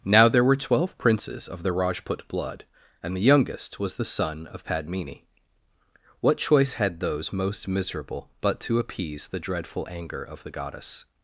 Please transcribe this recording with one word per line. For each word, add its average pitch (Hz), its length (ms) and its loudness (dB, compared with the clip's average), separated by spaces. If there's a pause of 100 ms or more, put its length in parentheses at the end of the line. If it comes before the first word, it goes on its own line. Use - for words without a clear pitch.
Now 107 240 8
there 123 160 4
were 135 120 4
twelve 135 420 0
princes - 500 0
of 87 160 -10
the 92 80 0
Rajput 90 560 -2
blood, - 380 -6 (380)
and 90 120 -4
the 92 60 -2
youngest - 580 2
was 101 160 -4
the 117 100 -4
son 80 420 0
of - 180 -14
Padmini. 80 600 -6 (960)
What 147 160 4
choice 139 360 4
had 95 260 0
those 80 340 -2
most 95 340 -2
miserable 80 600 -4 (120)
but 101 200 0
to 117 180 0
appease 78 480 -4
the 92 120 -6
dreadful 87 500 -6
anger 78 340 -10
of 78 200 -14
the - 80 -12
Goddess? - 560 -6 (180)